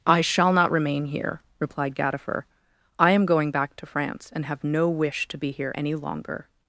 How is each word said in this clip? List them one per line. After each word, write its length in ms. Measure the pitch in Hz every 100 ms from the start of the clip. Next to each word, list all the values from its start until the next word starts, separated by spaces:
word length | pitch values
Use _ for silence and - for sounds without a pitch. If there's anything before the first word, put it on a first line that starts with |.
"I 160 | - 170
shall 300 | 160 - 180
not 180 | 185 175
remain 340 | 160 147 143
here," 360 | 143 143 - - _ _
replied 360 | 147 - 139
Gadifer, 500 | 135 143 135 - - - _ _ _ _ -
"I 140 | 170
am 140 | 202
going 260 | 190 165 151
back 240 | 143 143 -
to 80 |
France, 460 | 156 147 143 - -
and 120 | -
have 200 | 143 143
no 260 | 147 156 170
wish 400 | 160 151 - -
to 100 | 147
be 120 | 143
here 240 | 131 135
any 220 | - 147
longer." 540 | 156 - 80 - 151 - _